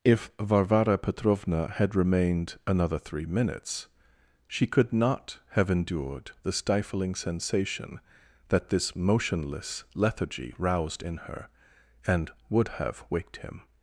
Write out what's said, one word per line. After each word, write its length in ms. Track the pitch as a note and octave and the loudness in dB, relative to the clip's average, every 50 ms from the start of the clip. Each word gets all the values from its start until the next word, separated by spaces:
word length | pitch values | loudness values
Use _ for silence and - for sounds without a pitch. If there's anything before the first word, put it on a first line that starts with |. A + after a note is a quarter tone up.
| _ | _
If 280 | B2 A#2 A2 - - _ - | 6 6 6 2 -10 _ -8
Varvara 580 | G#2+ G2+ G#2+ G2+ G2 G2 G#2+ A2 A2+ A2 G2+ | 0 4 4 4 6 6 4 4 6 4 2
Petrovna 680 | F#2 - G2+ F#2 - - G#2+ G#2 G2 - F#2+ E2 E2 D#2+ - - | 2 2 -4 -4 2 4 2 2 4 2 -2 0 0 -2 -2 0
had 180 | - G#2+ G2 - | 0 0 2 4
remained 640 | F#2+ F2+ F2+ F#2 F2+ F2+ F2 F2 E2+ E2+ - - - _ | 2 4 4 4 4 4 4 2 0 -2 -4 -10 -8 _
another 320 | - F#2+ F2+ F2 E2+ E2 | 0 2 2 2 2 0
three 300 | D2+ - - - D2+ D#2+ | -4 -6 -6 -8 -8 -6
minutes 600 | D#2+ F2 A2 B2+ F#2 A#1+ - _ - - - - _ _ _ _ _ _ _ _ _ _ _ _ | -2 -2 0 0 -2 -4 -6 _ -10 -10 -10 -10 _ _ _ _ _ _ _ _ _ _ _ _
she 180 | _ - - C3 | _ -2 -2 -2
could 260 | - - C3+ A#2+ - | 2 4 2 2 4
not 480 | - A2 A#2 B2+ C3+ - - - - - _ _ | 2 2 2 2 0 -2 -6 -18 -20 -20 _ _
have 180 | - G#2+ F#2+ F#2+ | 0 0 2 4
endured 600 | F#2 F2 E2+ - F2+ D#2 C#2 C2+ C#2 B1+ - - - - | 2 0 2 0 -2 -4 -4 -4 -8 -10 -12 -16 -20 -8
the 100 | _ F#2+ | _ -4
stifling 640 | - - - - G2+ G#2 G2+ - - G2 F#2+ F#2 F2+ | -4 -2 0 0 0 0 0 -2 -4 -4 -4 -4 -4
sensation 880 | - - - E2+ E2+ - - - G2 G2 - - - - - - - _ _ - - _ _ _ _ _ - | -6 -6 -6 -6 -6 -4 -2 0 0 0 -2 -6 -10 -10 -12 -14 -18 _ _ -20 -20 _ _ _ _ _ 0
that 200 | G#2 F2+ - - | 0 0 2 2
this 260 | G2+ F2+ - - - | 0 0 0 -2 -4
motionless 920 | - F2+ F#2+ G#2+ A2+ - - F#2+ E2+ D2+ C#2+ C#2+ - - - - - - _ _ | -2 2 2 2 2 2 0 -2 -4 -4 -6 -8 -10 -10 -10 -12 -12 -14 _ _
lethargy 580 | F2+ G2+ A2 - - F#2 D2 - - B1+ B1 - | 0 0 0 0 -2 -4 -4 -4 -10 -10 -12 -8
roused 460 | - F2+ F2+ F2+ F2 D#2+ D2+ - - | -2 0 0 2 0 -2 -4 -6 -8
in 180 | - F2 E2+ D#2+ | -8 -8 -8 -8
her, 320 | - - - - - - _ _ _ _ _ _ _ _ _ _ - | -10 -12 -12 -12 -14 -16 _ _ _ _ _ _ _ _ _ _ 0
and 240 | - F#2 E2+ D#2+ - - _ _ _ | 0 2 2 0 -4 -8 _ _ _
would 200 | G#2 A2+ A2 - - - | 2 2 2 0 -2 -4
have 260 | - - - - - - | -6 -6 -6 -8 -8 -4
waked 280 | - F2 - - - - | -4 -4 -4 -6 -16 -14
him. 240 | - - C2 - - _ _ _ | -14 -14 -14 -16 -18 _ _ _